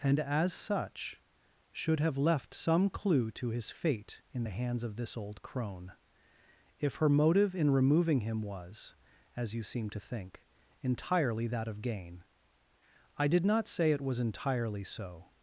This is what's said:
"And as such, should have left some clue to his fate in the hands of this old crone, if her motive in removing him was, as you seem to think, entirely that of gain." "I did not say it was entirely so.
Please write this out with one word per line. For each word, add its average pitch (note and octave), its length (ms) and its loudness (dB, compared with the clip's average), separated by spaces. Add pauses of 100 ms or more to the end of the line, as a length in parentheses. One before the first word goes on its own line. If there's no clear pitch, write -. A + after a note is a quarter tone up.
"And C#3 160 4
as D3 340 0
such, - 680 -4 (500)
should - 280 0
have D3+ 180 0
left D3 360 2
some F3+ 360 2
clue C3 420 2
to A#2+ 180 -4
his A2+ 220 -4
fate - 500 -4 (100)
in A#2+ 120 -2
the A2+ 80 -2
hands A#2+ 340 -2
of A2 120 -6
this A#2 220 -6
old G#2 260 -8
crone, F#2+ 500 -8 (840)
if C#3+ 180 -2
her D#3 120 4
motive E3+ 460 6
in D#3 160 4
removing C#3 500 4
him A2 200 -2
was, G2 540 -10 (400)
as A#2 180 -4
you A2+ 100 -4
seem A2 280 -4
to - 80 -8
think, G2 460 -10 (360)
entirely B2 680 0
that A2+ 200 -2
of G#2+ 140 -8
gain." F2+ 420 -6 (920)
"I D3 100 2
did E3+ 180 2
not G#3+ 220 2
say D#3+ 240 2
it C#3+ 100 2
was C3 180 -2
entirely A#2 640 -2
so. F2+ 440 -10 (160)